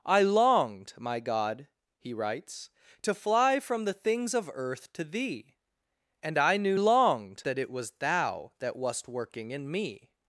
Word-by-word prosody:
"I 195 +2 +6
longed, 195 - +4
my 120 0 -4
God," 115 +3 -3 0.3
he 125 - -11
writes, 110 -2 -6 0.3
"to 210 - +1
fly 230 +7 +4
from 235 -5 -3
the 200 - 0
things 225 +5 -1
of 235 -4 -1
earth 130 0 -7
to 170 - -6
Thee, 225 +12 -6 0.7
and 155 -1 -1
I 185 +7 +6
knew 195 -1 +2
longed 195 - +4
that 135 -1 -2
it 135 - -2
was 125 -3 -7
Thou - - -1
that - - -5
wast 120 -1 -4
working 120 -1 -8
in 140 +1 -8
me 200 +4 -6
150 Hz, 165 wpm, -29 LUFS, -, 0.7 s, I